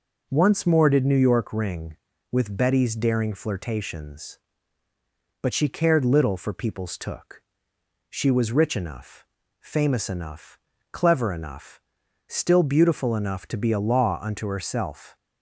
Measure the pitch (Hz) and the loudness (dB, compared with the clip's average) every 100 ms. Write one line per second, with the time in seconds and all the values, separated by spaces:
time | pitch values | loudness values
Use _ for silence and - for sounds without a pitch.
0 | _ _ _ 135 196 208 175 165 156 135 | _ _ _ 2 4 2 2 4 4 4
1 | 131 139 127 120 - 107 107 85 80 80 | 2 4 4 2 0 -4 -4 -4 -8 -14
2 | _ _ _ 127 113 98 127 131 123 110 | _ _ _ -4 -2 -2 2 2 0 0
3 | 113 113 110 98 110 95 - 110 - 82 | 0 0 -2 -4 -6 -6 -4 -4 -4 -10
4 | 73 73 - - _ _ _ _ _ _ | -10 -14 -16 -20 _ _ _ _ _ _
5 | _ _ _ _ 127 - 147 - 165 160 | _ _ _ _ -6 -2 -4 0 2 2
6 | 127 143 127 92 - 98 113 - 90 - | 4 2 2 0 -6 -4 -6 -4 -10 -8
7 | - 65 _ - _ _ _ _ _ _ | -10 -10 _ -20 _ _ _ _ _ _
8 | _ - 139 123 110 123 156 104 85 65 | _ -2 2 2 2 2 2 0 -4 -8
9 | - - _ _ _ _ - 151 147 123 | -16 -20 _ _ _ _ -6 -2 0 0
10 | - 90 82 76 - _ _ _ _ - | -2 -6 -8 -12 -18 _ _ _ _ 0
11 | 170 160 113 82 78 69 - - _ _ | 2 4 0 -4 -8 -12 -16 -20 _ _
12 | _ _ _ - - 175 147 143 170 147 | _ _ _ -6 2 4 4 4 2 2
13 | 123 113 101 95 - 101 113 104 107 127 | -2 -2 -2 -4 -6 -2 0 0 2 2
14 | 110 78 101 104 104 98 - 123 90 - | 2 0 -4 -6 -4 -6 -4 -4 -4 -8
15 | - _ _ _ | -20 _ _ _